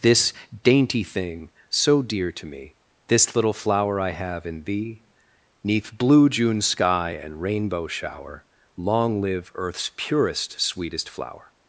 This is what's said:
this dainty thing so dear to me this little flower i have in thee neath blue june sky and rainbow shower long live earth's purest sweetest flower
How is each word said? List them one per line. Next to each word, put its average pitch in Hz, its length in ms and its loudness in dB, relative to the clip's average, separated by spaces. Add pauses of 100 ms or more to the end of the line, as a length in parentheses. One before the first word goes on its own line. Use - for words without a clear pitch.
this - 320 4 (300)
dainty 127 400 4
thing 82 480 -6 (180)
so 147 320 2
dear 104 300 -2
to - 140 -14
me 69 300 -14 (320)
this - 280 2
little 110 180 2
flower 101 460 0
i 95 120 -2
have 87 340 -8
in 82 180 -8
thee 107 400 -8 (600)
neath 104 340 0
blue 143 320 8
june 117 320 2
sky 90 500 2
and 78 320 -10
rainbow 95 460 -2
shower 71 580 -10 (300)
long 110 440 0
live 95 360 -4
earth's 90 400 -6
purest - 640 -2
sweetest 80 500 -4
flower - 420 -12 (160)